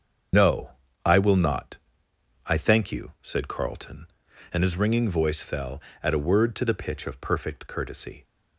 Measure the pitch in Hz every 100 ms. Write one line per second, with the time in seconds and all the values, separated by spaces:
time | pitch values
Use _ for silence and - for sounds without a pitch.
0 | _ _ _ 101 95 69 - - _ _
1 | 85 92 101 95 80 67 - - _ _
2 | _ _ _ _ - 82 - 110 98 62
3 | - - - 69 67 - 62 - - -
4 | 80 _ _ - - 85 92 87 107 117
5 | 117 82 78 78 - 73 65 67 - -
6 | 78 76 76 101 117 - 117 107 - 67
7 | - - - 80 80 - - - - -
8 | - 73 _ _ _